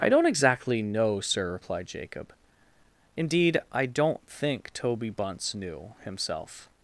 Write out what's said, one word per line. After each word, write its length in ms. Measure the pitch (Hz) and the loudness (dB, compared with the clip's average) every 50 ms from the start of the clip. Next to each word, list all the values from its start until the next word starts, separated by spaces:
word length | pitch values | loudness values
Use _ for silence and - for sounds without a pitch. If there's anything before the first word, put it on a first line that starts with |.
| - | 4
"I 60 | 214 | 6
don't 160 | 254 311 339 | 6 6 6
exactly 560 | 330 226 143 139 131 127 - - 127 120 113 | 4 4 4 4 4 4 2 0 -2 0 0
know, 400 | 107 104 104 110 113 107 104 98 | 0 0 2 2 2 2 2 0
sir," 300 | 95 - - 101 95 87 | -2 -2 -2 0 0 -2
replied 340 | 87 92 - - 90 87 90 | -4 -6 -6 -6 -6 -6 -6
Jacob. 480 | - - - 80 - - - 80 - - _ _ _ _ _ _ _ _ _ _ _ _ _ _ _ _ | -8 -10 -10 -10 -10 -10 -12 -12 -12 -16 _ _ _ _ _ _ _ _ _ _ _ _ _ _ _ _
"Indeed, 460 | - 165 151 160 175 175 170 160 - - _ | -4 -2 2 4 4 4 4 4 2 -4 _
I 140 | - 127 135 | -2 -2 -2
don't 340 | 127 123 147 147 160 147 - _ | 0 2 2 2 2 2 -2 _
think 460 | - - - - 147 135 120 - - _ | -18 -8 -2 -2 -2 -2 -2 -6 -12 _
Toby 380 | - - 123 120 110 120 110 | -4 -2 -2 0 0 -4 -6
Bunce 440 | 104 - 101 98 90 - - - - | -4 -4 -4 -4 -4 -6 -8 -8 -6
knew 380 | 104 95 90 80 67 82 107 110 _ - | -6 -6 -6 -8 -10 -12 -14 -18 _ -12
himself. 640 | 107 95 95 - - 82 78 - - - - - _ _ _ | -12 -6 -6 -4 -4 -4 -6 -8 -12 -16 -20 -20 _ _ _